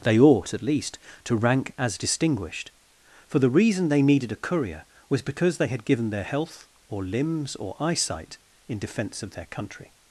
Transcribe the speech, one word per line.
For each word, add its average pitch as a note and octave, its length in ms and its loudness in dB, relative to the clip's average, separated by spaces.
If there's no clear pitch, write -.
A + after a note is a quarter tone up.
They A2 180 4
ought, C3 340 8
at A2 80 -8
least, C3+ 360 -4
to A#2+ 100 2
rank B2 420 0
as B2 200 -4
distinguished; G2 760 -4
for D3+ 120 -2
the B2+ 120 4
reason F#3 380 4
they D3 140 4
needed C#3 300 4
a G2+ 40 -6
courier G#2+ 480 -4
was C#3 140 0
because E3+ 340 -2
they D#3 100 0
had B2+ 180 -6
given A#2 260 0
their G2+ 120 -4
health, - 480 -8
or G2 160 -6
limbs, C#3+ 500 -4
or F#2+ 240 -10
eyesight, D3 600 -4
in A#2 100 -6
defence G#2 440 -8
of G2 80 -10
their E2+ 160 -14
country. - 460 -14